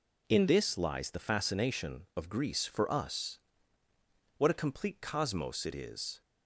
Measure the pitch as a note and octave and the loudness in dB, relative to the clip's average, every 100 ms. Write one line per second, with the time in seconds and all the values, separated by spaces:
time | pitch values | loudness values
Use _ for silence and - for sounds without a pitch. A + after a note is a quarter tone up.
0 | _ _ _ G#2+ F#2+ F#3+ - - E2+ C#2 | _ _ _ 6 8 6 4 0 -2 -2
1 | C#2 F2+ - G#2+ - F#2+ B2+ - D2+ C2 | -6 -6 -2 0 0 0 0 -2 -6 -8
2 | F2+ - E2+ G#2 C#3 - - - - C#3+ | -8 -8 -4 -4 -2 -4 -4 -2 0 0
3 | D#2 - - - _ _ _ _ _ _ | -4 -8 -8 -12 _ _ _ _ _ _
4 | _ _ _ _ F#3+ D#3+ D3 - G#3 - | _ _ _ _ 2 4 -2 -2 -6 -6
5 | - C#3+ D3+ F#2+ C2 - D#2+ C#2 A#1+ A1 | -6 -2 0 -2 -4 -4 -6 -6 -8 -8
6 | - - _ _ | -10 -12 _ _